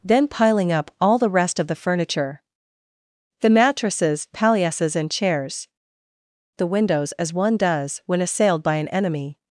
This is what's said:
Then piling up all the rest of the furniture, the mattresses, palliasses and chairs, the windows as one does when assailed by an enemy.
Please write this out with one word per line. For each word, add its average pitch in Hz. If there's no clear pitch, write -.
Then 247
piling 214
up 160
all 214
the 233
rest 180
of 160
the 160
furniture, 160
the 226
mattresses, 220
palliasses 175
and 156
chairs, 151
the 180
windows 175
as 165
one 208
does 160
when 180
assailed 180
by 156
an 151
enemy. 156